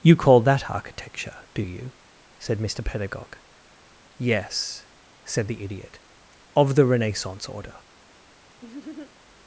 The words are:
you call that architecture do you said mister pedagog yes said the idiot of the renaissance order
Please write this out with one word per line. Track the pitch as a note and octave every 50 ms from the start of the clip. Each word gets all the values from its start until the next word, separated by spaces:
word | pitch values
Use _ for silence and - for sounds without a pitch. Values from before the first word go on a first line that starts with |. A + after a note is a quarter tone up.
| -
you | D#3+ E3+
call | C3 - C#3+ B2+ A#2+
that | A2+ C3+ C#3 C3 - -
architecture | - - - - - - - - - - - - - - - - -
do | -
you | G2+ F2+ F#2 F#2+ B2 B2+ - - _ - - - - - -
said | - - - A2+ G#2
mister | G#2+ G2+ - -
pedagog | A2+ - - G#2+ G2+ F#2+ - - - - - - - - - - - - - - - - - - - - -
yes | - B2 A#2+ A2+ G2+ G2 - - - - - - - - - - - - _ _ _ -
said | - - B2 G#2+
the | G#2 A2+ A2 G#2
idiot | F#2+ G2 F#2+ - - - - _ - - - - _ - - - _ -
of | D3 C#3+ C#3 C3+
the | D3 C#3
renaissance | B2 B2+ A#2+ A2+ G#2+ G2+ - - F#2+ F#2+ G#2 -
order | - - G2+ G2 - - - - - - - - - - - - - - - - - - - A#3+ A3+ A3+ C#4+ - D4+ - D4+ C#4+ B3+ _ - - - - - -